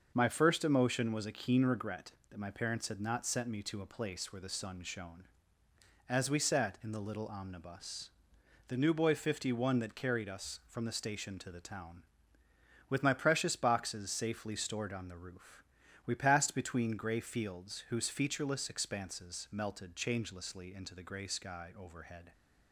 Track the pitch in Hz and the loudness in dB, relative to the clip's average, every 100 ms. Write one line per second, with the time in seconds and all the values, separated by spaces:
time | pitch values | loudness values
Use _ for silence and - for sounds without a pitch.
0 | _ 120 120 - 160 160 160 135 127 - | _ 4 4 8 6 6 4 6 6 4
1 | 113 110 104 - - 127 131 117 110 90 | 0 0 -4 -6 4 6 6 2 -2 -6
2 | - _ _ 101 101 - 117 113 - 101 | -10 _ _ -8 -8 -2 -2 0 -4 -4
3 | 107 120 - 127 120 107 - 104 95 - | -2 -2 0 -2 -2 -4 -6 -8 -8 -6
4 | 107 90 - 98 92 - 98 92 85 - | -4 -4 -8 -8 -8 -6 -6 -8 -8 -8
5 | 87 82 - _ _ _ _ _ - _ | -10 -14 -20 _ _ _ _ _ -20 _
6 | - 127 131 147 - 147 107 - 110 107 | 0 0 2 2 4 4 2 -2 -6 -4
7 | 101 107 110 101 95 90 85 85 - - | -4 -4 -4 -6 -8 -10 -12 -14 -10 -10
8 | - _ _ - _ - - 123 151 160 | -12 _ _ -20 _ -20 -4 2 4 6
9 | 160 147 156 147 131 117 127 127 110 - | 6 6 2 0 2 2 4 4 2 -2
10 | 131 120 101 95 - - - 123 117 - | 0 0 -2 -8 -8 -10 -10 -6 -4 -4
11 | 113 104 - 95 95 87 - 101 85 87 | -4 -6 -8 -10 -10 -12 -10 -10 -10 -14
12 | - _ _ _ _ _ _ - - 135 | -20 _ _ _ _ _ _ -20 -2 4
13 | 139 131 156 160 175 - 123 117 - 110 | 6 6 6 6 2 4 4 4 2 -6
14 | 101 - 113 110 110 104 - 107 104 95 | -4 -2 -2 -2 -4 -4 -4 -4 -4 -6
15 | 90 87 90 90 - - _ _ - - | -8 -10 -12 -14 -20 -20 _ _ -20 -10
16 | - 117 139 147 - 135 - 127 117 104 | -4 4 6 6 6 0 -2 -2 0 -2
17 | 110 117 - 120 104 90 95 - - 117 | -2 -2 -2 -4 -4 -6 -10 -12 -4 -2
18 | - - 139 - 143 135 - - - 101 | -2 0 0 2 0 -2 -2 -4 -2 -4
19 | 92 - 87 - - 104 104 - 92 85 | -4 -10 -10 -10 -6 -2 -2 -4 -12 -4
20 | - 117 104 92 - 95 90 95 92 90 | 0 0 -2 -8 -10 -10 -12 -10 -12 -12
21 | 85 98 98 - 98 87 85 95 90 82 | -8 -8 -4 -6 -6 -10 -10 -12 -14 -14
22 | 80 87 85 _ _ _ _ | -14 -14 -16 _ _ _ _